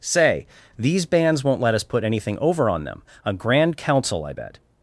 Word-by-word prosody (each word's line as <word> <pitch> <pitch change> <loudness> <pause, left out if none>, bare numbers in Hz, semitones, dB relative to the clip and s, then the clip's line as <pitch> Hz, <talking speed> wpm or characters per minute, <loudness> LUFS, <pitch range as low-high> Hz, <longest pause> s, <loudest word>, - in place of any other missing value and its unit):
"Say, - - +2 0.3
these 165 - 0
Bands 160 -3 +2
won't 135 -3 +1
let 115 -2 +2
us 105 - 0
put 120 +1 -3
anything 105 -2 -2
over 160 +2 +2
on 80 -3 -2
them 75 - -12 0.2
a 105 - -2
Grand 140 - +2
Council, 135 - 0
I 70 - -9
bet!" 70 - -13
125 Hz, 200 wpm, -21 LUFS, 105-155 Hz, 0.3 s, Say